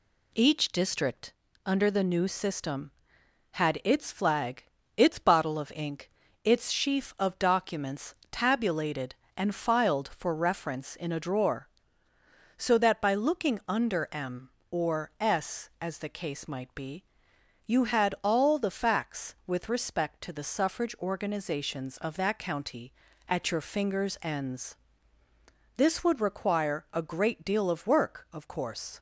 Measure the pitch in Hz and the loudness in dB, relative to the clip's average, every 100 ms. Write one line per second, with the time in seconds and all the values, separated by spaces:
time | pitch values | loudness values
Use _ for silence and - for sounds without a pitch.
0 | _ _ _ - 254 302 - 175 185 - | _ _ _ 4 4 4 0 0 -2 0
1 | 139 - - _ _ _ - 190 208 202 | -2 -2 -18 _ _ _ 0 2 4 4
2 | 185 175 190 - 202 - 170 139 147 _ | 2 2 0 0 -4 -2 -4 -4 -6 _
3 | _ _ _ _ _ - 170 - 190 226 | _ _ _ _ _ 0 2 2 0 0
4 | - - 180 151 123 131 _ _ _ - | 0 0 2 2 -2 -8 _ _ _ 4
5 | 302 - - 165 160 156 147 156 147 143 | 4 6 6 6 4 -4 -6 -6 -6 -6
6 | - _ _ _ 214 240 - - - 277 | -14 _ _ _ 2 2 2 -2 0 -2
7 | - - 196 - 185 185 - 156 135 143 | -4 -2 -4 2 2 2 0 -8 -6 -8
8 | - - _ - 240 269 214 156 156 151 | -12 -18 _ -2 2 2 0 0 -2 -4
9 | 131 - _ - 202 - - 233 220 139 | -8 -10 _ -4 -2 0 2 4 4 2
10 | 139 - 180 156 175 185 - 131 - - | -2 -6 -4 0 0 0 -6 -6 -8 -8
11 | 170 165 156 202 190 117 - _ _ _ | -4 -4 0 2 2 0 -8 _ _ _
12 | _ _ _ _ _ - - 233 233 214 | _ _ _ _ _ -8 2 6 6 4
13 | 202 202 233 359 311 220 - 208 233 180 | 2 2 0 0 0 -2 -2 0 0 0
14 | 151 151 131 127 131 _ _ 175 170 156 | -2 -6 -8 -10 -16 _ _ -2 0 0
15 | 151 _ 220 170 - - - _ 165 156 | -4 _ 2 2 0 -10 -12 _ -8 -6
16 | 151 - 160 139 - 135 127 - 135 156 | -10 -6 -6 -6 -8 -8 -8 -10 -10 -10
17 | _ _ _ _ _ _ - 247 226 233 | _ _ _ _ _ _ 0 2 4 4
18 | 202 - 202 233 285 302 214 - 233 180 | 2 2 2 4 4 4 0 0 2 2
19 | - - - - - 180 - 240 - - | -2 -10 -12 -14 -4 -2 0 -4 -2 -2
20 | 151 _ - 147 143 - 190 - 233 - | -4 _ -12 -8 -8 -2 -2 -2 -6 -4
21 | 180 190 202 208 185 147 143 139 131 - | -6 -4 -4 -6 -4 -4 -4 -6 -8 -6
22 | 160 156 190 220 - 143 - 120 123 _ | -8 -2 -2 -2 -6 -6 -6 -12 -16 _
23 | _ _ - 180 - 165 - 208 202 196 | _ _ -2 -2 0 -2 -2 -2 0 0
24 | 196 - 165 147 135 127 - - _ _ | -2 -4 -4 -4 -4 -6 -10 -14 _ _
25 | _ _ _ _ _ _ _ - 311 - | _ _ _ _ _ _ _ 2 2 4
26 | 349 277 208 - 202 165 151 147 _ 170 | 0 2 -2 0 2 2 2 -2 _ -6
27 | 156 165 214 - - 214 190 165 - 294 | -4 0 0 0 -2 0 0 -2 2 2
28 | 156 - - 160 - - 123 110 - - | 2 -6 -16 -16 -10 -8 -6 -8 -12 -14